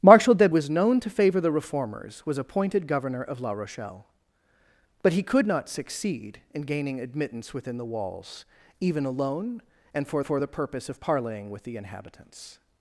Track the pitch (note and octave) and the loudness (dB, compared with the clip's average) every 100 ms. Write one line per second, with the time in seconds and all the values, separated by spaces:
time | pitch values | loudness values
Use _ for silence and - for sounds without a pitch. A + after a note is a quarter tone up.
0 | F#3 A3 B3+ G3 G3+ D#3+ C#3+ D#3 G#3+ B3+ | 12 12 10 6 6 4 2 2 4 2
1 | A3 - G3 F#3 E3 D3+ - D3 A#2+ G#2+ | 0 2 2 4 0 0 -2 -6 -4 -8
2 | G#2 - - C#3 C3 G3 G3 G3 D3+ C#3+ | -14 -10 -6 -6 -4 -2 0 -2 -2 -4
3 | C3 B2+ - C3 B2 G2+ G2+ - G#2 F#2 | -2 -6 -8 -6 -6 -6 -8 -10 -12 -14
4 | - _ _ _ _ _ _ _ _ _ | -20 _ _ _ _ _ _ _ _ _
5 | F#3+ E3+ F#3+ C4 G#3 D#3+ - - - - | 2 2 2 2 2 -2 -4 -12 -10 -6
6 | G#3 B2+ G#2 - _ D3+ C#3+ D3 C#3+ C3 | -6 -6 -10 -16 _ -10 -6 -4 -4 -6
7 | B2 C#3 D3 A#2 - C#3 B2+ A#2+ A#2 A2+ | -8 -6 -6 -6 -10 -10 -10 -10 -8 -6
8 | F#2+ F2+ F#2 - - _ _ _ F3+ D3+ | -8 -10 -16 -20 -20 _ _ _ -2 0
9 | C3+ B2+ C3+ D3 A3+ A#3+ _ _ _ D3 | -2 -2 -4 -4 -6 -10 _ _ _ -8
10 | C#3+ D3 C#3 C#3+ C#3 - C#3+ C3 - C3 | -4 -4 -2 -2 -4 -6 -6 -6 -10 -8
11 | - D3 A#2 G#2+ G2+ G2+ - A2+ G2+ G2 | -2 -2 -2 -8 -10 -12 -10 -12 -12 -14
12 | - - - - - - _ _ | -16 -20 -20 -20 -20 -20 _ _